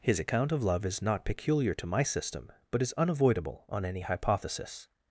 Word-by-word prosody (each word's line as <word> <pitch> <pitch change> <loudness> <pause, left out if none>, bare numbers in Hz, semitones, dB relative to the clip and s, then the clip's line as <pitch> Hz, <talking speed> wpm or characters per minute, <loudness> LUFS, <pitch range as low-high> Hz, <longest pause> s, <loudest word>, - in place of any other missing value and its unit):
His - - +3
account 130 +7 +1
of 155 -6 +1
love 90 0 +1
is 95 +1 -2
not 105 -1 -1
peculiar 135 +4 +1
to - - -7
my 85 - +1
system, - - -2 0.2
but 120 - +1
is 125 - +1
unavoidable 135 - +2
on 100 -2 -3
any 90 0 -5
hypothesis. 90 - -2
110 Hz, 190 wpm, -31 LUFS, 95-135 Hz, 0.2 s, His